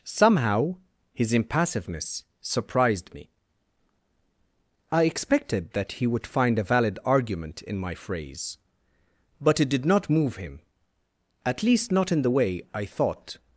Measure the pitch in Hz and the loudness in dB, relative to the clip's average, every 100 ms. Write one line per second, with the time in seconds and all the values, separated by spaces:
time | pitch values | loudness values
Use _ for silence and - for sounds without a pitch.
0 | - - 214 190 113 104 156 185 _ _ | -12 4 6 6 2 2 0 -6 _ _
1 | _ - 113 117 110 151 170 110 92 80 | _ -4 2 2 2 -2 -2 -4 -6 -10
2 | - - _ _ - 123 - 127 123 98 | -8 -12 _ _ -6 -6 -2 0 2 0
3 | - - - _ _ _ _ _ _ _ | -6 -18 -20 _ _ _ _ _ _ _
4 | _ _ _ _ _ _ _ _ _ 160 | _ _ _ _ _ _ _ _ _ 2
5 | 165 - - 285 - 101 87 101 98 - | 2 0 0 0 0 -4 -2 -6 -6 -2
6 | 120 117 - 135 123 110 98 123 113 95 | -2 -2 -2 0 2 2 2 2 2 -2
7 | - 135 113 87 80 - - 101 90 85 | 0 0 0 -6 -8 -12 -8 -6 -6 -8
8 | - 90 71 69 - - _ _ _ _ | -8 -8 -8 -12 -12 -14 _ _ _ _
9 | _ _ _ _ 147 151 139 135 143 196 | _ _ _ _ 2 4 2 2 2 2
10 | 196 156 143 - 85 69 _ _ _ _ | 2 2 2 -4 -12 -12 _ _ _ _
11 | _ _ _ _ - - 220 240 - 190 | _ _ _ _ -6 -2 2 2 2 0
12 | 185 160 127 131 120 85 - 107 101 - | 2 2 2 2 0 -2 -8 -8 -8 0
13 | 123 78 - - _ | -2 -2 -14 -20 _